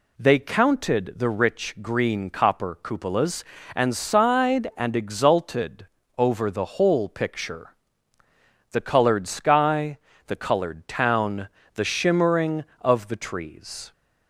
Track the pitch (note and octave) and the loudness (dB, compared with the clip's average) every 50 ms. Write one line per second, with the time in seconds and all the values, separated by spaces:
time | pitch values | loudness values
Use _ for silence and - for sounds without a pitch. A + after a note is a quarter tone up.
0 | _ _ _ - A2+ C#3 C#3+ C#3 - - - - A#3 C#4+ C#4 C4 - - C3+ G#2+ | _ _ _ 0 4 4 4 4 2 -2 0 2 2 2 2 0 0 -2 -2 -2
1 | F#2 F2 - - B2 A#2+ G#2+ G2+ A#2+ A2+ - - - - - A2 G#2 G#2+ A#2 A#2+ | -2 -6 -6 -4 -4 -2 0 2 0 0 0 -4 -12 -12 -12 -12 -8 -4 -2 0
2 | A#2+ A#2 A2 G2+ G2 F2+ - - A2+ G#2 F#2+ - G2+ F2+ E2 _ - - A2 F2+ | 0 0 -2 -2 -6 -8 -2 2 2 2 2 0 -6 -8 -8 _ -10 -10 -10 -6
3 | - F#2 F#2 G#2+ C#3+ F3 E3+ - - - - - - - - - B2+ B2+ A#2 - | -6 -4 -2 -2 -2 -2 -4 -10 -14 -16 -20 -20 -20 -8 -2 -2 0 0 -2 -4
4 | - - - G#3 A3 A#3+ B3 B3+ B3+ B3+ C4 C4 A3+ - - - A#2+ A#2+ A2+ A#2 | -4 2 2 4 4 4 2 2 2 0 0 -2 -2 -6 -6 -6 -4 -2 -2 -4
5 | G#2+ G2+ G#2 G2+ C3+ C#3+ E3 E3+ E3+ - - B2 A2 E2 - - - _ _ _ | -4 -4 -4 4 4 6 4 4 0 -4 -6 -6 -6 -6 -8 -18 -20 _ _ _
6 | _ _ _ - B2 B2+ A#2 G2+ A2+ G#2 F2+ G2+ F#2+ - - - G3 G3 E3+ B2+ | _ _ _ 0 2 2 2 0 -2 -2 -2 -4 -6 -6 0 2 2 4 4 2
7 | G#2 F#2+ _ - A2+ F#2+ - - - - E2+ E2 - - _ _ _ _ _ _ | 0 -4 _ -6 -6 -6 -4 -10 -10 -10 -10 -14 -16 -20 _ _ _ _ _ _
8 | _ _ _ _ _ _ _ _ _ _ _ _ _ _ - A#2 - - - C3+ | _ _ _ _ _ _ _ _ _ _ _ _ _ _ -6 -6 -4 2 4 4
9 | A#2+ A#2+ A2 G#2 F2+ - - - - D#3 D3 D3+ D3 D3+ D#3 D3+ D3+ D3+ C#3+ _ | 4 4 2 0 -2 -8 -12 -4 2 4 4 4 4 2 0 -2 -4 -6 -10 _
10 | _ _ _ _ _ - G2+ - - - A#2+ G2 F#2 E2+ D#2+ D#2+ - - - - | _ _ _ _ _ -10 -10 -8 -2 -2 -2 0 0 -6 -8 -12 -16 -10 -2 0
11 | B2+ A#2+ A#2 A2+ G#2+ G#2 G2+ G2 F#2+ - _ _ _ _ _ - G#2 - - - | 2 2 2 2 0 -2 -4 -6 -8 -12 _ _ _ _ _ -4 -4 -4 -4 0
12 | - F3 F3 F3 E3+ E3+ E3+ E3 D#3+ D#3 D#3 D#3 D3 _ _ _ - B2+ B2 A2+ | 0 2 2 4 2 2 2 0 0 -2 -4 -6 -8 _ _ _ 2 2 2 2
13 | G2+ G2+ A#2 G2+ - - - F2+ E2 D#2 - - - - - - - - _ _ | 0 -8 -10 -10 -8 -8 -8 -8 -8 -10 -14 -18 -18 -16 -16 -16 -16 -18 _ _
14 | _ _ _ _ _ | _ _ _ _ _